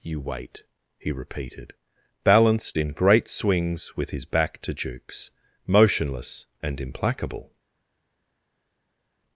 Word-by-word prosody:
"You 80 -2 -6
wait," 65 -3 -9 0.3
he 75 - -4
repeated, 65 -2 -9 0.5
balanced 110 -3 +5
in 75 -1 -1
great 100 +8 +5
swings 85 -5 0
with - - -4
his - - -6
back - - -1
to - - -3
Jukes, 65 -1 -6 0.4
motionless 95 - +3 0.2
and 70 -2 -4
implacable. 65 -2 -4
75 Hz, 105 wpm, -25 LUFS, 65-100 Hz, 0.5 s, balanced